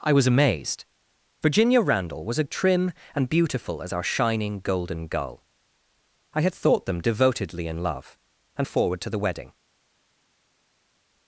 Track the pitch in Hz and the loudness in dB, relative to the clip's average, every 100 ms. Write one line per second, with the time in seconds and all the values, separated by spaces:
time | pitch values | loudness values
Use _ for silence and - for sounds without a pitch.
0 | 151 139 127 123 143 78 - - - _ | 4 4 6 4 4 2 -4 -8 -10 _
1 | _ _ _ _ 151 165 233 254 165 107 | _ _ _ _ 0 4 4 4 4 0
2 | 87 73 85 123 147 - 185 180 185 - | 0 -6 -4 -4 -4 0 2 2 0 -6
3 | - 143 131 165 165 127 - 78 87 87 | -8 -4 0 2 0 -2 -6 -8 -4 -4
4 | 87 - 117 110 104 101 95 92 87 82 | -4 -2 0 0 -2 -4 -2 -2 -2 -6
5 | 82 80 67 60 _ _ _ _ _ _ | -4 -4 -6 -10 _ _ _ _ _ _
6 | _ _ _ 156 170 - 160 127 - 87 | _ _ _ -2 -2 2 2 2 0 -2
7 | 117 107 131 - 90 85 82 80 87 67 | 0 2 2 2 -6 -6 -6 -4 -4 -4
8 | - _ _ _ _ - 139 131 98 90 | -10 _ _ _ _ -6 -2 0 0 -2
9 | 110 104 98 82 65 _ _ _ _ _ | -4 -4 -4 -4 -12 _ _ _ _ _
10 | _ _ _ _ _ _ _ _ _ _ | _ _ _ _ _ _ _ _ _ _
11 | _ _ | _ _